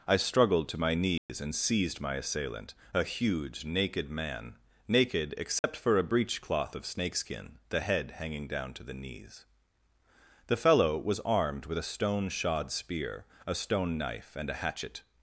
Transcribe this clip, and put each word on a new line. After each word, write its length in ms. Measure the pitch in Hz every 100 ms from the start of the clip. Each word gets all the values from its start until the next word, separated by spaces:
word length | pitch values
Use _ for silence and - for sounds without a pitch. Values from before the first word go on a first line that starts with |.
| -
I 100 | 95
struggled 500 | - 127 117 85 76
to 100 | 76
my 160 | 82
knees 440 | 82 92 85 - -
and 140 | 76
seized 480 | - - 110 87 -
my 140 | 69
assailant, 580 | 67 - 76 67 55 53 - -
a 120 | 90
huge, 640 | 82 - 117 85 69 -
naked 440 | 73 87 98 90 73
man 460 | 78 78 60 58 - _ _ -
naked 480 | 120 127 87 76 -
except 400 | - - - -
for 220 | 123 101
a 40 |
breechcloth 720 | 85 120 113 - - 78 67
of 120 | - -
snakeskin, 720 | - 90 - - 57 50 - _
the 120 | 82
head 340 | 95 92 65
hanging 340 | - 80 73 71
down 260 | 71 65
to 100 | 62
the 80 | 64
knees. 520 | 65 67 53 53 - _ _ _ _ _ _ _ _ - - -
The 100 | 117
fellow 400 | 165 151 82 76
was 220 | - 98
armed 480 | - 107 78 69 76
with 100 | 80
a 60 |
stone 460 | - - 104 101 95
shod 420 | - 87 78 71
spear, 540 | - - 85 64 50 - -
a 80 | -
stone 420 | 87 - 101 90 80
knife 400 | 69 57 - 71
and 120 | 71
a 120 | 69
hatchet. 420 | 82 - - - _ _